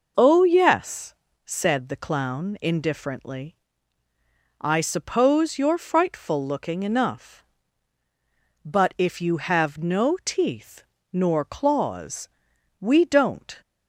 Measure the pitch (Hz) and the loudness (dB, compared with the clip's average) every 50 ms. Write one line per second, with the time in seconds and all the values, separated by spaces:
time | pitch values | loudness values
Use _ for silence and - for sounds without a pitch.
0 | _ _ _ - 233 277 320 349 370 359 330 370 370 311 139 98 - - - - | _ _ _ 6 6 6 8 6 6 6 6 6 6 4 2 2 -2 -12 -14 -14
1 | - - _ _ _ _ _ _ _ - - - - 180 147 135 127 131 139 - | -16 -18 _ _ _ _ _ _ _ -12 -10 -2 0 0 0 0 -2 -8 -10 -10
2 | - - 160 139 135 127 127 139 175 196 208 - - 160 170 160 135 160 147 - | -6 -4 -4 -2 -2 -4 -6 -6 -6 -8 -8 -6 -4 -4 -4 -2 -2 -4 -6 -4
3 | - 143 131 123 _ - 135 131 135 160 _ _ _ _ _ _ _ _ _ _ | -8 -10 -10 -10 _ -12 -12 -12 -12 -14 _ _ _ _ _ _ _ _ _ _
4 | _ _ _ _ _ _ _ _ _ _ _ _ - 147 156 165 156 - - 175 | _ _ _ _ _ _ _ _ _ _ _ _ -2 0 0 0 0 -2 -6 -6
5 | - - - 233 247 269 294 311 320 311 - - 269 294 330 339 - - - 320 | -8 -4 0 2 4 4 4 2 0 -2 -2 -2 0 0 0 -2 -4 0 0 0
6 | 359 370 - - - - 160 143 135 139 143 135 - - 165 180 196 202 220 254 | 0 0 -4 -14 -6 -4 -4 -4 -2 -4 -6 -6 -6 -8 -6 -6 -4 -2 -2 0
7 | 254 170 110 120 - - - _ _ _ _ _ _ _ _ _ _ _ _ _ | -2 -2 -4 -8 -16 -20 -20 _ _ _ _ _ _ _ _ _ _ _ _ _
8 | _ _ _ _ _ _ _ _ _ _ _ _ _ 156 147 202 185 - - - | _ _ _ _ _ _ _ _ _ _ _ _ _ -4 0 0 0 0 0 -2
9 | 180 175 - - 175 170 170 151 - - 180 165 160 151 147 156 160 170 180 196 | -2 -2 -2 -4 -2 -2 -2 -2 0 0 2 2 2 0 -2 -6 -4 -2 0 0
10 | 226 285 349 370 _ - - - 359 247 127 110 - - - - _ _ _ _ | 0 0 0 -2 _ -6 -2 -2 -2 -2 -4 -8 -16 -20 -20 -20 _ _ _ _
11 | _ _ - 180 185 175 160 151 143 _ - - - 285 294 269 180 120 92 90 | _ _ -4 -2 0 0 0 0 -2 _ -8 -2 0 0 2 2 -2 -4 -4 -8
12 | 78 - - - - _ _ _ _ _ _ _ _ _ _ _ 185 214 277 330 | -12 -12 -12 -14 -14 _ _ _ _ _ _ _ _ _ _ _ -2 2 4 4
13 | 349 - - 285 262 185 101 - _ - - - _ _ _ _ _ | 4 4 4 2 2 2 -4 -8 _ -20 -20 -20 _ _ _ _ _